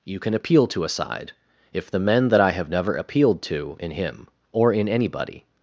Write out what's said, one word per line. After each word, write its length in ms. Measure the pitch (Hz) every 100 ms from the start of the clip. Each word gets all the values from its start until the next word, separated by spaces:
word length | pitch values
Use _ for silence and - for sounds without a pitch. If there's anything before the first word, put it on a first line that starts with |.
You 160 | - 95
can 140 | 113
appeal 340 | 107 - 160 120
to 160 | -
a 60 | 80
side 440 | - 82 55 - - _ _ _
if 180 | 92 -
the 80 | 95
men 300 | 98 117 127
that 120 | 107
I 120 | 95
have 180 | 90 80
never 260 | 90 95
appealed 480 | 67 - 143 139 90
to 340 | - 76 71 71
in 100 | 85
him, 380 | 78 85 57 - _ _
or 200 | 113 117
in 140 | 107 104
anybody. 580 | 117 107 69 69 - _ _